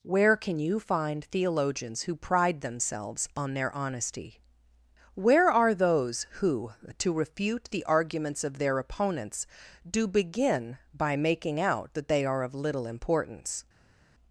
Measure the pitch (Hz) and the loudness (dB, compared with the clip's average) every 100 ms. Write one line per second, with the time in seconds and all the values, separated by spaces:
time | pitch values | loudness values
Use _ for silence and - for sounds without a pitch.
0 | - 190 208 214 - 160 156 214 - 175 | 0 4 6 4 0 -2 0 -2 0 0
1 | 151 151 - 190 180 160 139 139 120 113 | 0 -4 -4 0 0 2 0 -2 -8 -6
2 | - 160 - 180 175 156 135 120 - 110 | -6 -6 0 2 2 0 -6 -4 -4 -4
3 | 104 113 - - 139 135 131 143 139 127 | -6 -6 -6 -4 -4 -2 -2 -2 -6 -4
4 | - - - - _ _ _ _ _ _ | -6 -8 -14 -18 _ _ _ _ _ _
5 | - - 202 302 359 233 226 185 180 160 | -16 0 6 6 6 6 4 4 4 4
6 | 123 117 - - 196 123 98 - - - | 2 -4 -8 -2 0 0 -4 -12 -18 -4
7 | 190 160 156 - 202 240 - 196 - 156 | -2 0 -2 -2 -2 -2 -4 -6 2 2
8 | 160 160 151 147 147 139 143 135 127 - | 2 -2 -4 -4 -6 -2 0 0 -2 -2
9 | 202 160 104 - - - - - 170 214 | -2 -2 -6 -10 -10 -14 -20 -20 -4 -2
10 | 220 202 175 185 269 147 117 131 _ - | 2 0 0 0 0 0 -2 -12 _ -4
11 | 151 143 156 165 170 147 190 117 - 156 | 0 2 2 0 -2 0 0 0 -4 -10
12 | 143 147 135 131 127 135 151 139 117 117 | 0 0 2 -2 -4 -4 -4 -4 -6 -6
13 | - 160 95 113 - - - _ _ _ | 0 0 0 -8 -8 -10 -12 _ _ _
14 | _ _ _ | _ _ _